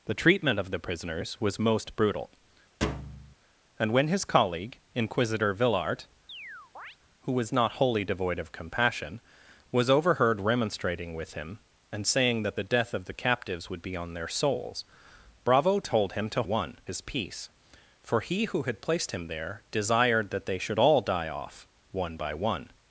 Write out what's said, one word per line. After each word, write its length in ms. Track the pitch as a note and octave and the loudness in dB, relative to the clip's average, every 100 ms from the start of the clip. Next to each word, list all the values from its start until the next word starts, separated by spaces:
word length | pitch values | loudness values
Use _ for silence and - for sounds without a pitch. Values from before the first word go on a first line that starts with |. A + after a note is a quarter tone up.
The 100 | - | -4
treatment 440 | G#2+ D#3+ F#3+ D3 G2+ | 4 6 6 4 0
of 120 | F#2+ | 0
the 80 | F#2+ | -4
prisoners 580 | - E2+ F2 E2 - - | -4 -4 -4 -4 -6 -2
was 200 | G#2+ - | -2 2
most 360 | A2+ A2 - | 2 2 -2
brutal, 360 | - G#2+ D#2+ - _ _ _ _ _ C#2+ C#2+ - - - - _ _ _ _ | 2 2 2 -8 _ _ _ _ _ -4 -4 -10 -14 -18 -20 _ _ _ _
and 120 | A2 | 2
when 160 | B2 D3+ | 2 2
his 180 | F#3+ - | 0 4
colleague, 520 | D3+ G2+ E2+ G#2+ - _ | 4 4 0 -6 -12 _
Inquisitor 600 | B2 A2 - A#2 A2 G#2 | -4 -2 0 0 2 0
Villart, 520 | F#2+ B2 G2 D#2+ A#2+ - _ - - C6+ F#5 C#5+ - - - _ _ | 2 2 2 0 -4 -10 _ -18 -16 -14 -16 -18 -18 -18 -20 _ _
who 100 | - | -2
was 220 | B2+ A2 | -2 2
not 260 | C3 A2+ - | 2 2 2
wholly 240 | C3 A2 | 2 2
devoid 340 | G2 F#2 F#2 F2 | 0 -2 -2 -2
of 140 | E2+ | -6
compassion, 680 | - D#2+ - A#2+ - D2+ G#2+ _ - - - _ | -10 -8 2 2 0 -10 -12 _ -20 -20 -20 _
was 160 | B2 B2 | 2 6
overheard 540 | C#3 E3+ D#3 A#2 G#2+ | 4 4 4 4 4
remonstrating 720 | G2+ B2 G#2+ - F#2 E2+ E2+ | 2 2 0 -2 -4 -4 -6
with 200 | D#2+ D#2 | -8 -8
him 260 | E2 D#2 G#2+ _ _ _ | -8 -10 -12 _ _ _
and 160 | G#2+ G2+ | -6 0
saying 360 | C3+ B2 A#2 | 2 2 2
that 160 | G#2 G2+ | -2 -4
the 80 | |
death 280 | G2 B2 A#2 | 0 0 0
of 120 | G2+ | -4
the 100 | F#2 | -6
captives 560 | - - B2 - F2 - | -4 -2 -2 -2 -8 -6
would 120 | F2 | -8
be 120 | F#2+ | -6
on 200 | F2+ E2+ | -6 -6
their 140 | E2+ E2 | -6 -6
souls, 560 | - D3 B2 - - - - - - - _ | -2 0 0 -6 -12 -14 -20 -20 -20 -20 _
Bravo 340 | - C3 E3 G3+ | 4 4 4 0
told 360 | - A2+ G2 | 0 2 2
him 140 | G#2 G#2+ | -2 -2
to 120 | - | -2
one 380 | F#2+ G#2+ D#2+ - | 0 -2 -2 -8
his 160 | - F2+ | -10 -10
peace, 480 | - C#3+ F#2 - - _ _ - _ _ | -8 -6 -6 -10 -16 _ _ -20 _ _
for 200 | - A2+ | 0 0
he 240 | - F#3 A3+ | 0 -2 0
who 180 | F3 | -2
had 180 | C3 A#2 | -2 -4
placed 300 | - E3+ - | -2 -2 -2
him 160 | F#2+ E2+ | -6 -6
there 340 | D#2+ D#2+ G#2+ _ | -6 -8 -10 _
desired 600 | A2 G#2 A#2 B2 A2+ G2 | -2 2 4 4 2 0
that 140 | G2 - | -4 -2
they 120 | F#2+ | -4
should 220 | - G#2+ | 0 4
all 200 | C3 C#3+ | 6 6
die 280 | G2+ F2+ D#2+ | 2 -2 -2
off, 400 | C#2+ B1 - - _ _ | -6 -10 -16 -20 _ _
one 240 | F#2+ E2+ D#2+ | -6 -4 -4
by 180 | D2+ | -6
one. 380 | D2+ G#2+ E2+ B1 _ _ | -2 -2 -2 -6 _ _